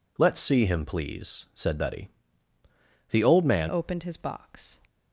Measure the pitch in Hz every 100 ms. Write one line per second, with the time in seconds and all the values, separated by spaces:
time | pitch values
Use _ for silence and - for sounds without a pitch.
0 | _ - 170 - - 135 101 85 78 87
1 | 73 - - - - - - 76 73 -
2 | - _ _ _ _ _ _ _ _ _
3 | _ 110 110 170 156 92 80 175 - 175
4 | 170 165 143 - _ - - - _ _
5 | _